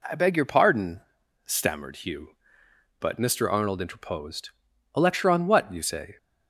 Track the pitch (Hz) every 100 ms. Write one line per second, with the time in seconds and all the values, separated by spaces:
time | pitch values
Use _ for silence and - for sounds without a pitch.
0 | - 160 180 170 135 170 208 127 92 85
1 | _ _ _ _ - - - 76 69 -
2 | 95 73 76 _ _ _ _ _ _ _
3 | - - 120 - 104 104 104 95 90 -
4 | - 85 73 - - _ _ _ _ -
5 | 180 - 190 175 175 214 - 87 - 80
6 | 85 - _ _